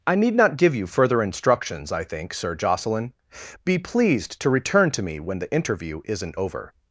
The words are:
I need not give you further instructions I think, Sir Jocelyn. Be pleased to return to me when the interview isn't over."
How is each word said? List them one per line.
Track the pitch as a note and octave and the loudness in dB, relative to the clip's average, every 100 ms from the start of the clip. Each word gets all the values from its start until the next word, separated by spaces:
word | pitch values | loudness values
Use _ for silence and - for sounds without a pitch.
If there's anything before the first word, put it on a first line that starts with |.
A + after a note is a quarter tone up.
| - | 0
I | |
need | F#3+ A#3 | 2 2
not | A#3 G#3+ C#3+ | 4 4 4
give | F3 | 2
you | B2 F#2 | 2 -2
further | - B2+ A#2+ | 2 4 4
instructions | G2+ - C3 A#2+ - D#2+ D2+ | 0 0 2 2 0 -10 -6
I | E2+ | -6
think, | E2+ D#2+ D#2 | -4 -8 -8
Sir | - F2+ | -6 -6
Jocelyn. | E2 G2+ F2+ A2+ A2 A#2+ _ _ - - - | -2 0 0 0 -4 -6 _ _ -18 -18 -8
Be | - F3+ | -2 -2
pleased | - A#3+ A3+ B2 - - | 0 2 4 2 -2 -2
to | C#3+ | 0
return | C3 - G3 F3+ | 0 2 2 4
to | B2 | 0
me | F#2 D#2 | -4 -6
when | D#2+ F#2+ | -6 -6
the | F2 | -2
interview | D#3 D#3+ F#2+ E2 D2+ | -2 -2 -6 -6 -8
isn't | - G#2 F2 - | -6 -6 -6 -6
over." | F#2+ - - _ _ | -6 -6 -12 _ _